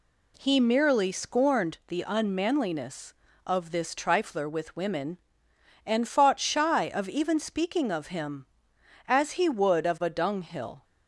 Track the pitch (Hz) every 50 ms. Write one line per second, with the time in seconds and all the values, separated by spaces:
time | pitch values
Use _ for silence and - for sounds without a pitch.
0 | _ _ _ _ _ _ _ - - 269 277 269 240 233 240 269 302 302 262 226
1 | 185 190 185 - - - - 247 262 285 277 233 180 165 160 - _ _ 175 175
2 | - - 202 220 220 202 190 185 190 220 277 302 240 185 170 151 123 131 - -
3 | - - _ _ _ _ _ _ _ - 185 185 170 165 165 170 160 - - -
4 | - 180 170 208 220 - - 165 143 151 156 160 151 - _ 165 180 208 190 147
5 | 135 151 180 _ _ _ _ _ _ _ _ _ _ _ _ _ _ - 220 226
6 | 240 - - 294 285 277 - - - - - 302 302 330 311 233 170 - - 190
7 | 196 196 - 269 311 320 330 302 - - _ 302 330 339 - 359 285 220 175 156
8 | 147 - 175 175 151 147 147 139 131 _ _ _ _ _ _ _ _ _ - -
9 | _ - 247 269 302 302 - - 359 339 262 202 196 196 175 160 156 170 170 160
10 | 175 170 160 165 165 190 214 190 165 - 170 143 117 107 - 139 _ _ _ _
11 | _